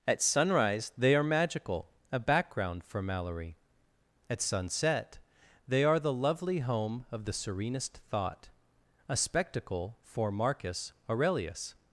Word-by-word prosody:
At - - +3
sunrise 140 - +4
they 130 +3 +7
are 145 - +5
magical, 155 +3 0 0.2
a 130 - 0
background 110 - +1
for 105 -3 -5
Malory; 85 -3 -5 0.7
at - - -3
sunset 120 - 0 0.5
they 130 +2 +4
are 155 +2 +6
the 150 -3 0
lovely 165 +8 0
home 120 -2 -2
of 115 -2 -7
the 105 - -4
serenest 115 +6 -4
thought, - - -4 0.6
a - - -1
spectacle 90 +5 -1
for 110 -3 -2
Marcus 100 -4 -2 0.2
Aurelius. - - 0
120 Hz, 125 wpm, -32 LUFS, 100-145 Hz, 0.7 s, they